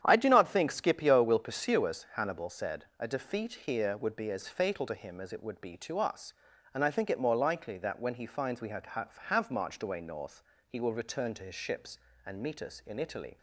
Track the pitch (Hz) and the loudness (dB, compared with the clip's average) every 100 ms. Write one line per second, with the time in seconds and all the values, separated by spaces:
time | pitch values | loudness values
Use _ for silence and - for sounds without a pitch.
0 | - 262 269 247 175 202 156 - 175 160 | 8 6 10 8 8 4 2 2 2 4
1 | 151 131 113 113 - - - 214 92 80 | 8 8 8 4 2 -6 2 2 2 -2
2 | - - 101 85 87 - 87 76 - _ | -8 -2 -2 -2 -8 -6 -6 -6 -12 _
3 | 113 131 - 202 226 - - 120 104 104 | -4 -4 -4 -4 -4 -8 -4 0 0 0
4 | 110 110 107 95 - - 185 202 131 104 | -4 -2 -4 -4 -6 -2 -2 -2 -6 -6
5 | 98 90 95 107 110 98 92 87 - 175 | -8 -10 -10 -8 -10 -10 -12 -12 -8 -2
6 | 214 - - _ _ _ _ 131 147 180 | -2 -4 -18 _ _ _ _ 0 0 2
7 | 214 - 123 117 147 170 - 95 98 92 | -2 0 2 2 2 -2 -6 -6 -4 -4
8 | 120 120 113 - 135 120 107 104 - 113 | -6 -6 -8 -4 -4 -4 -6 -8 -6 -8
9 | - - - 214 220 113 87 - 104 87 | -8 -12 -2 -2 0 -4 -4 -4 -6 -6
10 | 82 78 71 - _ _ _ 123 120 113 | -6 -8 -8 -12 _ _ _ -4 -2 -2
11 | - - 120 104 95 - - - - - | -6 -4 -4 -6 -10 -10 -6 -6 -8 -18
12 | _ _ - 98 139 151 - - - 107 | _ _ -12 -8 -8 -8 -12 -12 -12 -8
13 | 160 104 65 - | -6 -8 -12 -14